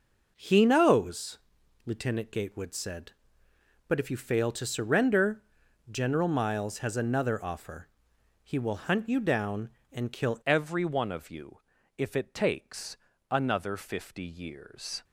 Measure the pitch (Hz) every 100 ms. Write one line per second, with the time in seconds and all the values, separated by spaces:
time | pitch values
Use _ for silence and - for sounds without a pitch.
0 | _ _ _ _ - 190 226 277 330 135
1 | 87 - - - _ _ _ _ - 110
2 | 131 113 110 113 98 - 92 - 101 87
3 | 85 _ _ _ _ _ _ _ _ 147
4 | 135 127 - 117 117 - 123 - 110 165
5 | 254 202 202 220 _ _ _ _ - 110
6 | 127 147 175 143 107 107 104 - 120 113
7 | 117 131 123 110 90 85 - 80 - _
8 | _ _ _ _ _ 143 113 104 - 202
9 | 220 262 196 117 101 101 110 _ _ 123
10 | 120 - 131 110 - 156 151 175 170 139
11 | 113 87 - 78 71 - _ _ _ -
12 | 139 135 - - 202 82 _ - - -
13 | _ _ _ 135 131 101 98 98 - 95
14 | - - 87 85 85 71 - - - -
15 | _